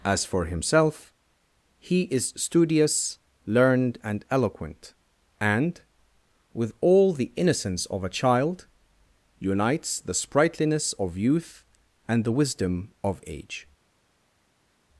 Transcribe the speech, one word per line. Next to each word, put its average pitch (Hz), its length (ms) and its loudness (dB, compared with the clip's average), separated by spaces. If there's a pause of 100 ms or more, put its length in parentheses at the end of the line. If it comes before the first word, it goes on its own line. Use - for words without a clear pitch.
As 98 220 0
for 90 200 -2
himself, 151 680 0 (640)
he 180 260 0
is 131 320 -2
studious, 160 840 0 (260)
learned, 127 580 2
and 104 280 -6
eloquent, 95 640 -4 (460)
and, 110 400 0 (760)
with 110 280 -4
all 190 320 6
the 131 220 -4
innocence 120 520 -2
of 95 160 -6
a 95 60 -6
child, 135 560 0 (760)
unites 104 600 0
the - 140 -8
sprightliness 156 800 0
of 90 240 -4
youth 135 460 -2 (440)
and 113 160 2
the 113 80 0
wisdom 98 600 -2 (120)
of 98 240 -4
age. - 400 -14 (1300)